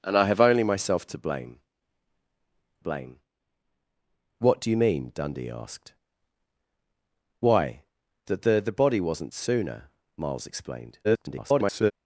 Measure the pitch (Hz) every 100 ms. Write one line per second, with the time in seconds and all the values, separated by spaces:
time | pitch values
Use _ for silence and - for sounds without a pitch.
0 | 95 101 98 104 120 120 107 98 - 90
1 | - - 80 69 60 60 _ _ _ _
2 | _ _ _ _ _ _ _ _ - 71
3 | 64 64 _ _ _ _ _ _ _ _
4 | _ _ _ _ 120 - 113 110 117 76
5 | 62 - 73 67 60 58 57 - - _
6 | _ _ _ _ _ _ _ _ _ _
7 | _ _ _ _ 120 107 71 57 _ _
8 | _ _ - 95 117 107 101 98 139 113
9 | 85 82 71 - - 120 82 57 64 _
10 | _ - 76 64 - - - 62 58 _
11 | 107 113 - - - 139 101 - 107 _